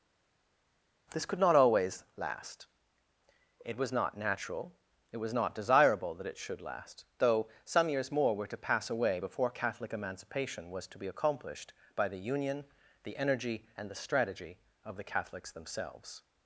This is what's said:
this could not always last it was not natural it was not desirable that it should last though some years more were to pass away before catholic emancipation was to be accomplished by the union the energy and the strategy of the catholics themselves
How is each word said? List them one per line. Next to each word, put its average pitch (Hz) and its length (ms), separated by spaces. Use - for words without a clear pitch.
this 160 140
could 180 140
not 180 160
always 110 500
last - 500
it 113 140
was 127 120
not 107 280
natural 101 580
it 117 60
was 113 160
not 113 220
desirable 107 600
that 92 120
it - 100
should - 240
last - 440
though 113 320
some 170 240
years 135 220
more 139 260
were 104 100
to 113 120
pass 117 320
away 113 280
before 107 340
catholic 113 420
emancipation 101 760
was 90 200
to - 100
be 98 80
accomplished 95 680
by 104 140
the 92 100
union 139 460
the 107 120
energy 123 600
and 104 120
the 95 120
strategy 95 580
of 104 120
the 101 80
catholics - 480
themselves - 720